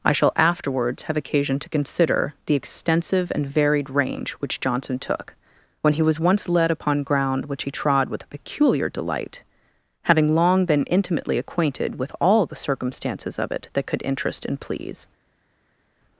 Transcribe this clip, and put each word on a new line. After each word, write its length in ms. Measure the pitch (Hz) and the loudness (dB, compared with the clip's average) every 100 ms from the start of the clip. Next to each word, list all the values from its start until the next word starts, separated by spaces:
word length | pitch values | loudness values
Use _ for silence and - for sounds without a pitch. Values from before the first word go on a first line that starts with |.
I 100 | - | 2
shall 180 | 147 147 | 4 2
afterwards 680 | - 165 175 - 131 120 - | 4 2 0 -4 -2 -2 -4
have 140 | - 156 | -4 -6
occasion 420 | - 139 143 139 | -2 -2 0 -4
to 100 | - | -2
consider 640 | 151 143 - 165 - 147 - - | -4 -2 0 2 2 -2 -6 -2
the 80 | |
extensive 760 | 143 - - - 165 - 185 180 | -2 -2 -6 0 0 2 -2 0
and 100 | 147 | -2
varied 440 | 139 147 147 147 139 | 0 2 2 2 0
range 420 | 135 131 98 - | -2 -2 -4 -8
which 260 | - 135 - | -8 -6 -2
Johnson 380 | 135 123 - 131 | -2 -2 -2 -6
took, 380 | - - - - _ _ _ _ | -2 -4 -4 -20 _ _ _ _
when 120 | 151 | 0
he 80 | 147 | 2
was 200 | 156 156 | 2 2
once 260 | 165 202 - | 2 2 2
led 240 | 175 165 | 2 2
upon 320 | 160 - 147 | 0 0 0
ground 420 | 139 139 135 135 139 | 2 0 2 -2 -4
which 180 | 143 | -6
he 80 | 143 | -6
trod 380 | - 151 139 120 | -2 2 2 2
with 140 | 110 | -4
a 100 | - | -8
peculiar 560 | - - - 294 147 80 | -16 -14 2 2 4 -2
delight, 540 | - 85 71 - - _ _ _ _ _ _ | -4 -4 -4 -6 -12 _ _ _ _ _ _
having 300 | - 160 151 | 2 4 6
long 300 | 156 175 185 175 | 4 4 4 4
been 200 | 147 - | 2 2
intimately 520 | 190 - 175 - 123 | 0 2 -2 0 -2
acquainted 640 | - - 160 - - 147 | -2 0 0 0 -4 -2
with 140 | 131 - | -6 0
all 240 | 165 220 165 | 4 4 2
the 100 | - | -4
circumstances 840 | - 135 127 - 127 110 - - | -4 -2 -4 -4 -4 -4 -6 -4
of 140 | - | -4
it 180 | - - | -4 -4
that 140 | - - | -4 -2
could 140 | - | -4
interest 420 | - 135 - - - | -2 -2 -2 -4 -6
and 140 | 143 | -6
please. 460 | - - 52 - - _ _ _ _ _ _ _ _ _ _ | -6 -6 -6 -12 -18 _ _ _ _ _ _ _ _ _ _